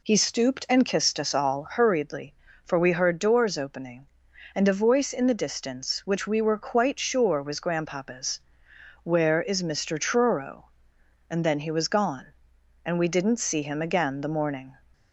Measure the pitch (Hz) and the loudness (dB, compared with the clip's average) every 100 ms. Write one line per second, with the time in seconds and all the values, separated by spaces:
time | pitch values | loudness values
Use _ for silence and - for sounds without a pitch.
0 | - 214 - - 240 269 - 254 247 170 | 2 2 2 2 0 0 0 2 4 2
1 | - - 143 135 139 139 156 - 233 170 | 0 -2 -2 0 0 -2 -4 2 4 4
2 | 147 147 143 _ - - - 175 180 170 | -2 -8 -12 _ -20 -20 -2 2 2 4
3 | 180 170 202 240 226 165 139 131 131 123 | 2 2 2 4 2 -2 -6 -8 -12 -14
4 | 139 _ _ - - - 196 196 226 269 | -20 _ _ -20 -8 2 2 4 4 4
5 | 269 - 254 226 143 - 135 127 135 - | 2 0 0 2 -2 -4 -8 -10 -8 -8
6 | - 196 - 220 220 214 - 240 254 - | -2 -4 0 0 2 0 0 0 2 -2
7 | - 262 220 147 143 147 180 160 156 139 | -2 2 2 2 -2 -6 -2 -4 -4 -10
8 | 135 127 127 - _ _ _ - - - | -12 -10 -8 -8 _ _ _ -20 -20 -14
9 | 170 170 160 160 180 190 170 147 - 156 | -2 2 4 2 0 -4 -4 -4 -6 -4
10 | - 240 240 165 135 60 - _ _ _ | 0 2 2 0 -4 -16 -20 _ _ _
11 | _ _ _ 165 160 147 156 160 160 208 | _ _ _ -2 0 0 -2 -2 0 0
12 | 196 131 - _ _ _ _ _ 156 175 | 0 -4 -14 _ _ _ _ _ -4 0
13 | 175 180 196 233 - 156 143 147 165 185 | 2 2 2 0 -2 -4 -4 -6 -2 0
14 | 143 139 143 156 151 135 131 135 _ _ | 0 -2 -4 -2 -2 -4 -12 -20 _ _
15 | _ | _